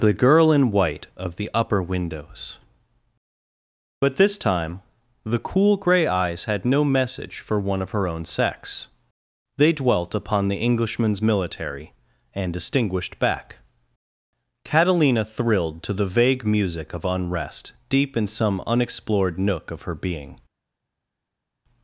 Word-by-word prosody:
The 105 Hz, -1 st, +5 dB
girl 155 Hz, +7 st, +6 dB
in 140 Hz, -6 st, +4 dB
white 95 Hz, -7 st, +1 dB
of 90 Hz, -2 st, -7 dB
the 105 Hz, +3 st, -5 dB
upper 115 Hz, -3 st, +1 dB
windows. 85 Hz, -4 st, -6 dB, 1.4 s
But 140 Hz, -1 st, +1 dB
this 200 Hz, +3 st, +4 dB
time 85 Hz, 0 st, -1 dB, 0.4 s
the 120 Hz, 0 st, -1 dB
cool 200 Hz, -, +2 dB
gray 180 Hz, -4 st, +3 dB
eyes 90 Hz, -2 st, -1 dB
had 105 Hz, -3 st, -2 dB
no 135 Hz, +4 st, +3 dB
message 130 Hz, -3 st, -1 dB
for 105 Hz, -, -2 dB
one 95 Hz, -1 st, -2 dB
of 95 Hz, -, -9 dB
her 100 Hz, -3 st, -1 dB
own 80 Hz, -1 st, -5 dB
sex. -, -, -2 dB, 0.7 s
They 155 Hz, +3 st, +6 dB
dwelt 120 Hz, -, 0 dB
upon 105 Hz, -1 st, -1 dB
the 100 Hz, 0 st, -1 dB
Englishman's 115 Hz, -2 st, 0 dB
military 105 Hz, -5 st, -2 dB, 0.4 s
and 95 Hz, -3 st, -3 dB
distinguished 90 Hz, +1 st, -2 dB
back. -, -, -1 dB, 1.1 s
Catalina 155 Hz, -8 st, +4 dB
thrilled 105 Hz, -7 st, -1 dB
to 105 Hz, -, -2 dB
the 100 Hz, -2 st, -2 dB
vague 125 Hz, +2 st, +3 dB
music 95 Hz, -7 st, -1 dB
of 85 Hz, -, -8 dB
unrest 90 Hz, -1 st, -4 dB
deep 135 Hz, -1 st, +1 dB
in 110 Hz, -, +1 dB
some 105 Hz, -2 st, 0 dB
unexplored 105 Hz, -6 st, 0 dB
nook 95 Hz, -3 st, -2 dB
of -, -, -10 dB
her -, -, -5 dB
being. 80 Hz, -7 st, -7 dB
105 Hz, 135 wpm, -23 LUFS, 90-125 Hz, 1.4 s, girl